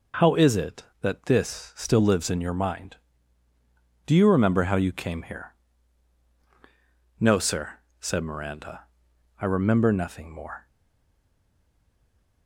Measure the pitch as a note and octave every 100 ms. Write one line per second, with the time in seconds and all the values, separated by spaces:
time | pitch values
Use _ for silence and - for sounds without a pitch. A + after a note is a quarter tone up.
0 | _ - E3+ D#3+ D#3 G#2 D#2 - _ _
1 | G2+ F#2 - B2 D#2+ - - - - A#2
2 | G#2 F#2 E2 F2+ F2 F2+ F#2+ F2 F2+ -
3 | _ _ _ _ _ _ _ _ _ _
4 | - D#3+ G#3 E3+ G2+ F#2 F2+ F#2+ F#2 F2
5 | F2+ E2+ - E2+ - _ _ _ _ _
6 | _ _ _ _ _ _ _ _ _ _
7 | _ _ A2+ G2+ - E2+ D2 - _ _
8 | - F2+ E2 D2+ D2+ D2+ - - _ _
9 | _ _ _ _ G2+ F#2 G2 A2+ A2+ G2+
10 | F2 - D#2+ D#2+ D2+ - _ _ _ _
11 | _ _ _ _ _ _ _ _ _ _
12 | _ _ _ _